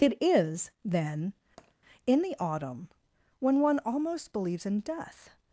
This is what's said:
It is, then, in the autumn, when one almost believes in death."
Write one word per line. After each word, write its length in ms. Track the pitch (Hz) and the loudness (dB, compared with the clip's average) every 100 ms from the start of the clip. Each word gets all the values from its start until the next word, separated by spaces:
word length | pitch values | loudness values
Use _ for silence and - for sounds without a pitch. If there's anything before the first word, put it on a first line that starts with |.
It 160 | 285 - | 4 4
is, 520 | 339 311 156 165 - _ | 4 4 2 -4 -10 _
then, 500 | 214 170 151 151 175 - _ - _ _ _ _ | -2 -2 0 -4 -6 -8 _ -20 _ _ _ _
in 160 | - 269 | 2 2
the 140 | 381 - | 2 -4
autumn, 520 | 175 156 139 123 175 _ _ _ _ _ | -4 -4 -6 -10 -16 _ _ _ _ _
when 220 | 262 269 | 2 4
one 180 | 294 294 | 4 2
almost 520 | 226 269 311 339 - | -2 -4 -4 -6 -6
believes 360 | 214 180 175 196 | -4 -4 -4 -2
in 140 | 208 | -4
death." 500 | 214 320 - - - _ _ | -4 -10 -10 -16 -20 _ _